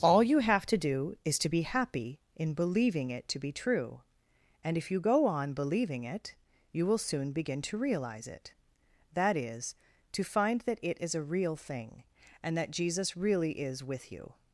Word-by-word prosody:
All 170 +6 +10
you 295 +6 +6
have 215 -7 +5
to 225 - +3
do 145 +3 -1
is 155 -3 +3
to 165 - +2
be 165 +1 +2
happy 155 - -2 0.2
in 160 -1 -2
believing 175 - +2
it 125 0 -7
to 140 - -1
be 140 +1 -5
true. 190 - -1 0.6
And 165 +1 0
if 165 +3 -4
you 190 -1 +1
go 250 - +5
on 140 - +1
believing 145 - -1
it, 200 - -8 0.4
you 170 +2 +1
will 220 +4 +4
soon 150 -10 -2
begin 145 -2 -3
to 210 - -4
realize 135 - -2
it; - - -14 0.6
that 190 +2 +3
is, 120 -3 -5 0.3
to 195 - -1
find 215 +5 +2
that 235 -2 -2
it 170 0 -1
is 170 -1 -2
a 160 - -1
real 170 +1 0
thing, 125 -5 -10 0.4
and 165 +1 -2
that 160 -2 -1
Jesus 175 +3 0
really 180 -5 +2
is 135 -2 -5
with 130 -1 -7
you. - - -14
165 Hz, 190 wpm, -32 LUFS, 140-205 Hz, 0.6 s, All